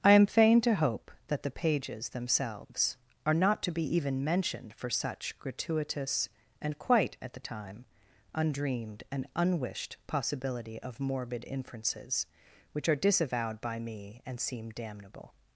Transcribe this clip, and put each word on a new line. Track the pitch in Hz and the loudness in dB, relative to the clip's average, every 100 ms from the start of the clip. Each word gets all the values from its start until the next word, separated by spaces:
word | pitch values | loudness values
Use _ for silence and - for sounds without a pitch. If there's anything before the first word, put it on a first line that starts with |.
I | 202 | 10
am | 202 | 10
fain | 202 - 220 233 | 8 8 8 8
to | 233 | 6
hope | 190 147 113 - - - | 4 2 0 -10 -20 -4
that | 143 | -2
the | 139 | -2
pages | - 165 147 127 110 - | -2 0 0 -2 -8 -8
themselves | 123 120 - 123 104 - - - - _ _ | -6 0 0 0 -6 -10 -2 -2 -2 _ _
are | - | 0
not | 160 190 214 | 4 4 2
to | - | -2
be | 160 160 | -2 0
even | 170 143 131 | 2 2 0
mentioned | 143 180 180 110 113 | 2 0 0 -6 -12
for | - 123 | -8 -2
such | - 131 - - - | -2 -2 -6 -12 -8
gratuitous | 135 - - 160 151 147 135 - - _ _ _ | -8 -6 -2 -2 -2 -4 -2 -2 -4 _ _ _
and | 151 147 | -6 -6
quite | - 240 147 - | 2 4 4 -4
at | 117 | -12
the | - | -10
time | - 110 101 107 127 _ _ _ _ | -10 -10 -10 -14 -18 _ _ _ _
undreamed | - 160 139 143 123 110 104 - | -2 0 0 -2 -2 -6 -10 -6
and | 135 - | -6 -4
unwished | - 175 175 123 - - - - | 0 0 0 -2 -6 -12 -14 -4
possibility | 147 - 135 131 123 113 110 | -4 -2 -4 -4 -4 -6 -10
of | 123 120 | -10 -4
morbid | 135 135 120 120 | -2 -2 -4 -8
inferences | - 135 123 113 110 104 120 - - _ - - _ | -4 -6 -6 -4 -4 -4 -6 -6 -6 _ -20 -20 _
which | 151 - | -2 0
are | |
disavowed | 147 196 190 139 120 113 110 | 2 2 2 0 0 -2 -4
by | 117 113 | -6 -4
me | 117 107 101 117 | -6 -8 -12 -12
and | - 123 | -10 -4
seem | - 120 113 | -4 -4 -8
damnable." | 117 113 104 101 - - _ _ | -8 -8 -10 -14 -16 -16 _ _